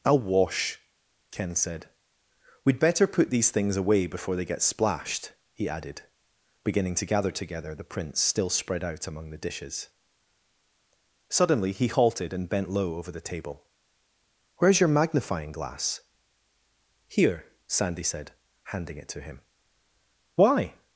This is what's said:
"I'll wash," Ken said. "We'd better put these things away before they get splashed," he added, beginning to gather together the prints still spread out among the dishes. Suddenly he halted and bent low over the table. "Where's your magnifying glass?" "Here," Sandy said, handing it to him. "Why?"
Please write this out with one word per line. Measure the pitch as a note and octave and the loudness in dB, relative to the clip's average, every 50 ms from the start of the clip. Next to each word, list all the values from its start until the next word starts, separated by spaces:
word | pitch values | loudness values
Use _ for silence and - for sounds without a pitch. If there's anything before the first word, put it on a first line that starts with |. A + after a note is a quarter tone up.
| _ | _
"I'll | C3 D3 C#3 | 4 4 4
wash," | A2 F#2+ F#2+ F#2+ F#2 - - - - - - - _ _ _ _ _ _ _ _ _ _ | 2 2 4 4 4 4 2 -4 -4 -4 -6 -10 _ _ _ _ _ _ _ _ _ _
Ken | - - G2+ F2 F2 | -8 -6 -6 -4 -2
said. | - - F2+ E2+ E2 - - _ _ _ _ _ _ _ _ _ _ _ - - _ _ | -2 -2 -4 -4 -10 -12 -18 _ _ _ _ _ _ _ _ _ _ _ -20 -20 _ _
"We'd | C3+ B2+ A#2+ | 2 2 4
better | D#3 E3 E3+ - G3+ | 2 2 6 4 2
put | F#3+ - F3+ - - | 4 4 2 2 2
these | B2+ A#2+ A2 - | 2 2 2 2
things | - G#2+ G2+ G2+ F#2+ | 2 2 0 2 0
away | G2 F#2 G2 G#2+ G2+ F#2 | 0 4 4 4 4 4
before | E2+ F2 F2+ - - F#2 | 0 -4 -6 -4 -2 -2
they | F2+ F2+ | -2 -2
get | E2+ E2+ - - | -4 -2 0 0
splashed," | - - - A2 G#2+ E2+ D2 - - - - - - - _ _ _ _ | -2 0 2 0 0 0 -2 -4 -6 -6 -6 -8 -12 -18 _ _ _ _
he | - G#2+ D#2+ | -4 -4 -4
added, | D2+ D#2+ D2+ C#2+ D2 - - _ _ _ _ _ _ _ _ _ _ _ _ | -4 -6 -8 -10 -12 -14 -18 _ _ _ _ _ _ _ _ _ _ _ _
beginning | G#2 F#2+ G2+ F#2+ F#2 F2 | 0 0 2 0 2 -2
to | - G2 | -4 -2
gather | - G#2+ G2+ G2 F#2+ | 0 0 2 2 0
together | - - G2 D#2+ E2+ E2 D2+ D#2 D#2 | -2 -4 -8 -6 -6 -8 -8 -8 -10
the | D2 - _ | -10 -12 _
prints | - G2+ E2+ D2 - - | -8 -8 -8 -4 -2 -2
still | - - - - G2 F2+ | 0 0 0 0 0 0
spread | - - - - F#2+ F2 F2 | -2 -4 -2 -2 -4 -2 -2
out | F2 D#2+ D#2 - | -4 -6 -6 -8
among | - D#2 D#2 D#2+ D#2 | -8 -8 -10 -10 -12
the | D#2+ | -12
dishes. | E2+ - F2 - - C#2+ C#2+ - - - - _ _ _ _ _ _ _ _ _ _ _ _ _ _ _ _ _ _ _ _ _ _ _ _ _ _ _ _ | -8 -8 -8 -8 -8 -10 -10 -10 -10 -12 -12 _ _ _ _ _ _ _ _ _ _ _ _ _ _ _ _ _ _ _ _ _ _ _ _ _ _ _ _
Suddenly | - - F3+ F3 D#3 A#2 F#2+ F#2+ | 2 2 4 4 4 2 2 -2
he | G2 - B2 | 0 0 -2
halted | A2+ - C3+ B2 A#2 - - F2+ D#2+ G2 | 0 4 4 4 4 4 0 -6 -4 -4
and | F#2 F2+ F2 | -6 -4 -2
bent | G#2+ G2 G2 E2 | -2 -2 -2 -2
low | G2 G2 G2 F2 D#2+ | -2 -2 -2 -2 -4
over | E2+ E2 F2 | -6 -8 -8
the | D#2+ E2 | -10 -10
table. | - - F2+ E2 D#2 D2 C#2+ - _ _ _ _ _ _ _ _ _ _ _ _ _ _ _ _ _ _ _ | -10 -8 -8 -8 -8 -10 -12 -12 _ _ _ _ _ _ _ _ _ _ _ _ _ _ _ _ _ _ _
"Where's | _ E3+ F#3 G3+ F3 | _ 4 4 6 6
your | F#3 D#3+ | 4 6
magnifying | D3 D3 D#3 E3 - C#3+ - - F#2+ D#2+ D2+ D2+ | 6 4 4 4 2 0 0 0 -4 -4 -4 -6
glass?" | D2+ D#2+ D2 B1+ C2 - - - - - _ _ _ _ _ _ _ _ _ _ _ _ _ _ _ _ _ _ _ _ _ | -6 -6 -8 -8 -6 -6 -6 -6 -6 -6 _ _ _ _ _ _ _ _ _ _ _ _ _ _ _ _ _ _ _ _ _
"Here," | _ - G#3+ F3+ A2+ F2 D#2+ - - _ _ _ | _ 2 4 4 4 2 -2 -10 -18 _ _ _
Sandy | - - - G#2 F2+ E2+ D#2+ F2 | -4 -2 0 0 0 -2 -4 -4
said, | - - D#2 D2 - _ _ _ _ _ _ _ | -4 -4 -6 -10 -12 _ _ _ _ _ _ _
handing | - - F#2+ E2+ D#2 D#2 | -8 -8 -8 -6 -8 -10
it | C#2+ C#2+ - | -12 -12 -12
to | - D2+ | -12 -12
him. | C#2+ D2+ C2 C2 _ _ _ _ _ _ _ _ _ _ _ _ _ _ _ _ _ _ _ | -10 -12 -14 -14 _ _ _ _ _ _ _ _ _ _ _ _ _ _ _ _ _ _ _
"Why?" | - F#3+ A#3+ C#4 A#3+ G2+ D#2 - _ _ _ _ | 6 6 6 6 2 0 -2 -8 _ _ _ _